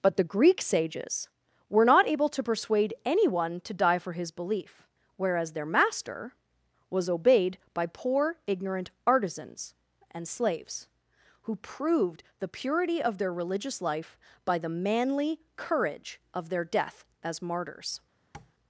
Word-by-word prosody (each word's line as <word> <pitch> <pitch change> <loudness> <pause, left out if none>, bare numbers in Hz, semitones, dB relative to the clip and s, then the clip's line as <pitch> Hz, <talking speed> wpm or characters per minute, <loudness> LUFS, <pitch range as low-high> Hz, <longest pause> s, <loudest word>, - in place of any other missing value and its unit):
But 195 - +4
the 190 - +5
Greek 245 - +6
sages 160 0 -1 0.4
were 220 +2 +6
not 375 +11 +9
able 300 0 +2
to 270 -2 -3
persuade 215 -3 +1
anyone 180 - +2
to 220 - -9
die 175 -2 +4
for 180 0 -8
his 170 -1 -6
belief, 180 +4 -6 0.3
whereas 175 -4 -1
their 155 -1 -5
Master 415 - +1 0.5
was 185 -1 -1
obeyed 185 +1 +4
by 170 0 -1
poor 275 - -1
ignorant 190 -1 -3
artisans 215 - 0 0.4
and 170 0 -9
slaves, 245 - -3 0.6
who 220 -2 -5
proved 270 - -1 0.2
the 190 - -5
purity 325 - -1
of 235 -5 0
their 185 -2 -2
religious 190 +8 -4
life 160 -2 -4 0.3
by 180 -2 +2
the 165 0 -5
manly 250 - 0 0.2
courage - - -2
of 180 -3 -7
their 175 -2 -2
death 165 - -2 0.2
as 165 0 -5
martyrs. 175 0 -6
190 Hz, 140 wpm, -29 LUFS, 175-260 Hz, 0.6 s, not